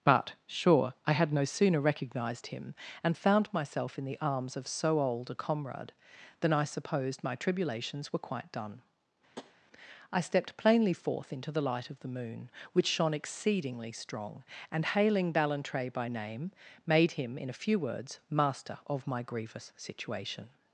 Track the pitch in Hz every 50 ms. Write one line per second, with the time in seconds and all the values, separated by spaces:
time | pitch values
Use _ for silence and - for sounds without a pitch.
0 | _ 147 131 117 - - - _ _ - - - - 180 165 131 127 120 - _
1 | _ - 151 131 170 151 151 143 143 - - - 202 190 170 147 139 151 143 -
2 | 143 123 - 131 117 117 117 - - - - 131 131 127 147 - - - - -
3 | - 170 165 - - 196 196 214 208 - - 170 147 - - 143 123 127 - -
4 | 135 135 135 - 156 147 139 131 127 127 - 139 127 - - - - 156 160 151
5 | 139 131 120 117 123 - 127 - - - 151 151 143 127 - - 110 - _ _
6 | _ - - - - - - _ - 165 156 147 147 - - 156 - - 165 143
7 | 131 131 135 - - 135 123 - - 196 185 185 185 147 113 117 120 - - 143
8 | 143 - - 151 - - 131 120 - - - 123 107 104 104 120 _ _ _ _
9 | _ _ _ _ _ _ _ - - - _ _ _ _ - - - - - -
10 | - _ - 180 165 - - 185 175 - - - - 220 226 233 226 190 170 -
11 | - - 127 - - - 151 131 131 156 147 156 143 131 123 123 123 - 143 _
12 | - 131 127 127 123 113 113 113 120 127 - - - - _ 185 - - - -
13 | 170 156 151 147 - - - - - 214 208 190 143 131 127 120 113 113 113 -
14 | - - - 113 104 107 104 123 - - - - - - 160 160 156 - - 202
15 | 208 214 214 190 180 175 151 165 151 147 147 143 139 - - 139 127 127 - 127
16 | 120 123 120 113 107 107 113 117 156 196 - - - - - - _ 170 160 160
17 | 165 156 - - 135 117 123 147 135 127 123 - - 214 214 196 151 120 110 107
18 | 113 - - - _ _ 151 151 147 139 135 - - - 107 - _ - 143 135
19 | - 143 131 120 120 - 120 113 110 113 - 113 - - _ - - - 110 -
20 | - - 110 98 101 - - - 104 120 _ _ _ _